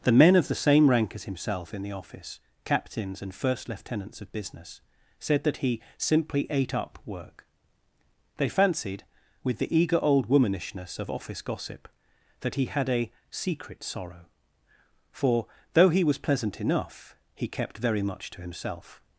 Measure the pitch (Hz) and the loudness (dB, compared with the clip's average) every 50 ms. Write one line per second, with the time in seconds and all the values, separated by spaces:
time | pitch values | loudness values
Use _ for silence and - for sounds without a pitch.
0 | - 131 117 123 151 175 190 185 - - 131 - - 147 143 151 151 139 127 120 | 4 6 8 10 10 10 8 6 4 2 -4 0 2 4 6 6 6 6 6 4
1 | 110 98 - 107 - - 95 - - 117 101 92 87 - - 98 98 101 101 95 | 2 -2 -4 -10 -8 -8 -10 -6 -4 -4 -4 -4 -6 -10 -10 -8 -8 -8 -8 -10
2 | 92 - - 95 - - - - _ _ _ _ _ - 147 - - - - 113 | -10 -12 -18 -16 -14 -16 -18 -18 _ _ _ _ _ -2 -2 -2 -2 -4 -6 -6
3 | 101 95 95 - 101 95 92 - - 131 127 - - - 110 - - - 123 104 | -6 -6 -6 -8 -8 -10 -6 -2 -2 -2 -2 -2 -4 -8 -10 -10 -8 -8 -6 -6
4 | 95 95 - - 104 - - 110 101 - - 87 85 - - - _ _ _ _ | -6 -8 -12 -14 -14 -10 -10 -8 -8 -8 -12 -14 -16 -18 -20 -20 _ _ _ _
5 | _ _ _ _ - - 147 139 - 156 127 - - 127 120 110 - - - _ | _ _ _ _ -2 0 0 2 2 -2 -2 0 -2 -2 -2 -2 -8 -20 -10 _
6 | - - 156 160 156 - - 143 - - 147 139 131 - - 117 - - _ - | 0 2 2 2 2 0 -2 -2 -2 0 0 -2 0 0 -2 -4 -4 -6 _ -16
7 | - 120 98 87 - - _ - _ _ _ _ _ _ _ _ _ _ _ _ | -12 -10 -10 -10 -10 -14 _ -20 _ _ _ _ _ _ _ _ _ _ _ _
8 | _ _ _ _ _ _ _ - 147 117 - - 196 196 156 - - 98 95 - | _ _ _ _ _ _ _ -4 -4 -2 2 2 2 2 2 -2 -4 -6 -8 -8
9 | - _ _ _ _ _ _ _ _ 127 117 - 135 - - 160 175 147 170 - | -10 _ _ _ _ _ _ _ _ -4 -2 -2 -2 0 2 2 2 4 2 2
10 | - 147 143 139 117 101 135 143 127 104 98 90 - - - 92 92 - - - | 2 4 4 2 4 4 4 4 4 4 0 -4 -6 -10 -10 -10 -10 -10 -8 -8
11 | 101 98 135 - - - - - - - 117 - - - 101 - _ - _ _ | -6 -6 -6 -8 -8 -10 -10 -8 -6 -8 -8 -6 -8 -12 -12 -14 _ -20 _ _
12 | _ _ _ _ _ _ _ _ - 127 - 131 131 - - 147 131 131 127 120 | _ _ _ _ _ _ _ _ -6 -4 -2 -2 -4 -2 0 -2 0 0 0 0
13 | 120 - _ _ _ _ - - - 190 160 - - - - _ - - - 110 | -2 -4 _ _ _ _ -10 -6 -4 -4 -4 -4 -8 -14 -14 _ -12 -10 -8 -8
14 | 92 87 85 85 85 _ _ _ _ _ _ _ _ _ _ _ _ _ _ _ | -8 -10 -12 -16 -20 _ _ _ _ _ _ _ _ _ _ _ _ _ _ _
15 | _ _ _ - - 127 120 117 110 _ - _ _ _ _ 160 185 180 156 190 | _ _ _ 0 2 2 2 2 -2 _ -16 _ _ _ _ 6 6 6 6 4
16 | 180 151 139 - - - 143 - 120 104 - - 104 - 180 139 - - - - | 4 2 2 0 0 0 0 2 0 -4 -4 -2 -2 0 0 0 -2 -6 -12 -20
17 | - - - _ _ _ _ - 127 117 - - 117 - - - 113 117 110 104 | -20 -20 -20 _ _ _ _ -6 -6 -6 -4 -6 -6 -6 -6 -4 -2 0 0 0
18 | 101 98 92 - - - - - 87 90 85 - - 92 87 85 - - - - | -2 -2 -4 -6 -12 -14 -12 -10 -10 -10 -10 -8 -8 -8 -8 -8 -12 -20 -20 -20
19 | _ _ _ | _ _ _